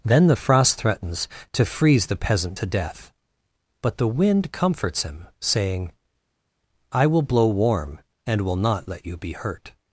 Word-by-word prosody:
Then 150 +9 +6
the 155 - +6
Frost 130 +2 +5
threatens 95 -6 -3 0.3
to - - +3
freeze 145 - +3
the 100 - -2
peasant 95 -2 -2
to - - -4
death, - - -6 0.7
but - - -2
the 120 - +1
Wind 195 - +1
comforts 165 - -1
him, 80 +3 -13
saying, 95 -5 -1 1.0
"I - - +4
will 160 +1 +3
blow 120 -5 +3
warm, 100 -8 -1 0.3
and 110 -3 -1
will 90 -1 -2
not 105 -2 -1
let 95 -1 -11
you 85 +1 -8
be 85 -1 -9
hurt." - - -9
110 Hz, 165 wpm, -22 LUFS, 90-130 Hz, 1.0 s, Then